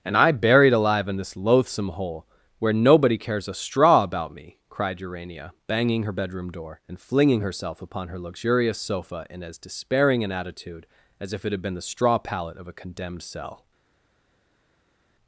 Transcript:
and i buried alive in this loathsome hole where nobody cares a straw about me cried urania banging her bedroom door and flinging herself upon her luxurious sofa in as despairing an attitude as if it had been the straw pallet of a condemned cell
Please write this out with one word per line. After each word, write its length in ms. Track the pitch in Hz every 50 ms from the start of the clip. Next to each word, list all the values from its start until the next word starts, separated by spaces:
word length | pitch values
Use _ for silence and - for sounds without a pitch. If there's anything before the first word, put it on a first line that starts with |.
| _
and 140 | 92 104
i 140 | 107 131 165
buried 420 | 156 110 113 113 123 139 139 135 120
alive 340 | 110 107 107 107 104 98
in 100 | 98 98
this 200 | 95 92 - -
loathsome 520 | 92 95 110 123 131 123 - - - 101 95
hole 360 | 85 92 95 87 82 80 - _ _ _ _ _ _ _
where 140 | 110 110 107
nobody 440 | 110 117 127 151 - 135 123 117
cares 300 | 104 - - 110 104 92
a 60 | - 95
straw 500 | - - - - 135 151 170 165 123 101
about 300 | 90 92 87 82 76 82
me 240 | 76 78 78 _ _ _ _
cried 300 | - - 104 95 92 87
urania 540 | 95 90 90 87 87 90 85 76 71 87 _ _ _
banging 360 | - 107 113 120 120 117 113
her 120 | 107 107 95
bedroom 380 | 95 98 90 92 92 90 90
door 280 | 82 87 80 80 78 _ _
and 120 | - 90 -
flinging 420 | - _ 127 139 147 147 127 107
herself 400 | 101 98 90 - 101 85 80 _
upon 260 | 95 - - 101 92
her 120 | 85 85 90
luxurious 600 | 87 85 92 - - 117 120 123 120 113 101 -
sofa 460 | - - 104 92 85 _ 101 82 78 -
in 140 | - 90 87
as 140 | 85 85
despairing 640 | - - 92 - - - _ 127 135 143 143 127 120 110
an 80 | 95
attitude 560 | 95 92 90 90 85 - - 90 85 80 - _ _ _ _ _ _ _
as 140 | 101 92 104
if 120 | 98 -
it 60 | 107
had 100 | 104 95
been 120 | 85 98 92
the 80 | 87
straw 360 | - - - - 120 120 117
pallet 400 | 113 _ - 107 92 85 82 82
of 100 | 92 90
a 60 | 87 -
condemned 500 | - - 92 85 - 92 87 90 85 -
cell 420 | - - 80 71 - - _ _ _ _ _ _ _ _ _ _ _ _ _ _ _ _ _ _ _ _ _ _ _ _ _ _ _ _ _ _ _ _ _ _